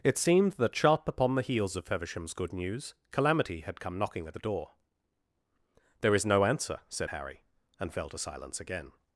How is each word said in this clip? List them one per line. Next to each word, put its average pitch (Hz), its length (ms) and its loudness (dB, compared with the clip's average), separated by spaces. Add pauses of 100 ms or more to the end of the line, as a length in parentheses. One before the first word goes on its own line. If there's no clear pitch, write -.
It 135 140 4
seemed 185 360 6
that 113 220 2
sharp 156 320 4
upon 131 280 2
the 131 60 4
heels 107 340 0
of 90 100 -4
Feversham's 85 480 -4
good 90 200 -4
news 95 420 -6 (160)
calamity 139 500 2
had 90 180 -10
come 90 200 -6
knocking 98 280 -4
at 78 80 -14
the - 60 -12
door. 92 320 -4 (1300)
"There 104 140 4
is 98 100 2
no 101 200 4
answer," 120 440 -2
said - 220 -6
Harry, 69 340 -10 (360)
and 87 140 -6
fell 78 180 -6
to 82 80 -10
silence 67 420 -8
again. 82 320 -8 (220)